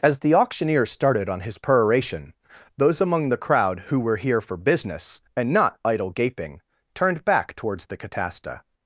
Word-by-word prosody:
As 145 -1 +4
the 150 +3 +2
auctioneer 155 - +3
started 110 -6 +1
on 95 -1 -5
his 110 +2 -10
peroration 120 - +2 0.4
those 145 +3 +3
among 170 -7 +1
the 120 - +1
crowd 95 -2 +1
who 135 - -2
were 115 -2 0
here 120 -2 0
for 95 - -9
business, 85 - -2 0.2
and - - 0
not - - +3
idle 110 -4 0
gaping, 95 - -4 0.3
turned 185 -4 0
back - - +1
towards - - -6
the - - -11
catasta. - - -7
125 Hz, 170 wpm, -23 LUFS, 105-150 Hz, 0.4 s, As